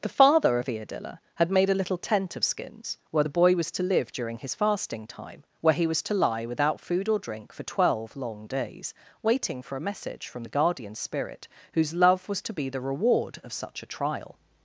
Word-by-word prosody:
The -, -, -3 dB
father 275 Hz, -, +7 dB
of 120 Hz, -, -2 dB
Iadilla 110 Hz, -5 st, -7 dB, 0.2 s
had 170 Hz, +1 st, +2 dB
made 190 Hz, 0 st, +5 dB
a 195 Hz, -, +4 dB
little 190 Hz, -1 st, -1 dB
tent 195 Hz, -3 st, 0 dB
of -, -, -8 dB
skins -, -, -2 dB
where 150 Hz, -1 st, +4 dB
the 150 Hz, +2 st, -3 dB
boy 180 Hz, +1 st, +8 dB
was 170 Hz, -3 st, -1 dB
to 180 Hz, -, -2 dB
live 185 Hz, 0 st, +1 dB
during 115 Hz, -3 st, -4 dB
his 130 Hz, +2 st, -4 dB
fasting 205 Hz, -, -1 dB
time; 120 Hz, -, -13 dB, 0.2 s
where 160 Hz, -1 st, +5 dB
he 170 Hz, +1 st, +1 dB
was 160 Hz, -1 st, +1 dB
to 210 Hz, -, -2 dB
lie 115 Hz, -, +1 dB
without 145 Hz, +6 st, +1 dB
food 185 Hz, +5 st, -1 dB
or 215 Hz, -1 st, +3 dB
drink 110 Hz, -, -9 dB
for -, -, -10 dB
twelve 110 Hz, +2 st, +1 dB
long 110 Hz, -5 st, -7 dB
days, 130 Hz, -3 st, -5 dB, 0.3 s
waiting 225 Hz, -, +1 dB
for 135 Hz, -, -9 dB
a 135 Hz, -, -5 dB
message 200 Hz, -1 st, -6 dB
from 125 Hz, -1 st, -9 dB
the 115 Hz, -, -10 dB
Guardian 140 Hz, -9 st, 0 dB
Spirit -, -, -5 dB, 0.2 s
whose 160 Hz, 0 st, +1 dB
love 180 Hz, +1 st, +5 dB
was 200 Hz, -1 st, -2 dB
to -, -, -5 dB
be 145 Hz, -8 st, -3 dB
the 135 Hz, -1 st, -5 dB
reward 135 Hz, -, +1 dB
of -, -, -9 dB
such -, -, -7 dB
a -, -, -14 dB
trial. -, -, -4 dB
160 Hz, 215 wpm, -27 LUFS, 125-190 Hz, 0.3 s, boy